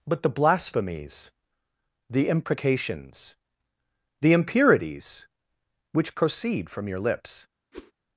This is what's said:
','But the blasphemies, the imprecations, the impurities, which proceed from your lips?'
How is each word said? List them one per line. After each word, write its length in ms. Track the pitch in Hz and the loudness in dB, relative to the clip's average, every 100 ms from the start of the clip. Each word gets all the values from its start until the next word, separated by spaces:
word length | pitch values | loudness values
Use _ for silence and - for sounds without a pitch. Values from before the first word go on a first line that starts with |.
','But 200 | - 160 | -2 0
the 100 | 156 | 0
blasphemies, 960 | 123 151 180 - 123 95 82 73 - - _ _ _ _ _ _ _ _ | 4 4 4 0 -2 -2 -6 -10 -14 -16 _ _ _ _ _ _ _ _
the 180 | 123 143 | -2 0
imprecations, 1080 | 165 - 143 139 131 - 80 67 - - - _ _ _ _ _ _ _ _ | 0 -2 0 0 0 -2 -6 -10 -16 -16 -18 _ _ _ _ _ _ _ _
the 140 | 151 | 4
impurities, 920 | 170 170 233 277 160 80 71 - - - _ _ _ _ _ _ | 4 4 4 6 6 2 -10 -14 -16 -18 _ _ _ _ _ _
which 240 | 160 - | -4 -2
proceed 560 | - 160 - 233 185 85 | -2 -2 0 -4 -4 -6
from 160 | - 101 | -8 -6
your 120 | 92 | -2
lips?' 460 | 113 - - - - _ _ - - _ _ | -2 -2 -6 -16 -18 _ _ -20 -20 _ _